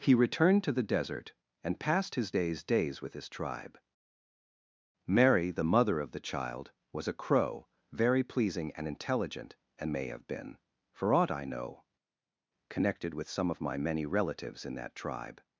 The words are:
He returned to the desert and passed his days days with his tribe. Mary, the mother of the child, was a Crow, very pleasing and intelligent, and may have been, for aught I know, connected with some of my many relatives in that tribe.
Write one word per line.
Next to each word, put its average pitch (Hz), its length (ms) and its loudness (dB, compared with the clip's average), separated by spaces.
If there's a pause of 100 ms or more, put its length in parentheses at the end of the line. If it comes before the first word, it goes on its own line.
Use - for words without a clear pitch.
He 131 140 8
returned 160 480 6
to 147 80 -2
the 117 180 0
desert 73 440 -2 (300)
and 87 160 -2
passed 175 360 0
his 110 160 -2
days 85 340 0
days 87 400 0
with - 120 -8
his 71 140 -10
tribe. 62 480 -8 (1300)
Mary, 101 420 4
the 85 160 -2
mother 101 320 4
of 73 140 -6
the 76 80 -6
child, 64 500 -6 (220)
was 78 160 -4
a 90 40 -4
Crow, 71 540 0 (240)
very 123 320 2
pleasing 95 540 -2
and 78 100 -6
intelligent, 78 680 -4 (200)
and 78 160 -4
may 67 140 -2
have 58 220 -10
been, 53 300 -8 (340)
for 101 200 0
aught 160 200 4
I 71 120 -4
know, 62 380 -8 (840)
connected 95 460 0
with 78 160 -6
some 90 200 0
of 82 120 -2
my 67 160 -2
many 78 280 0
relatives 76 600 -2
in 65 100 -6
that 62 220 -10
tribe. 58 440 -8 (180)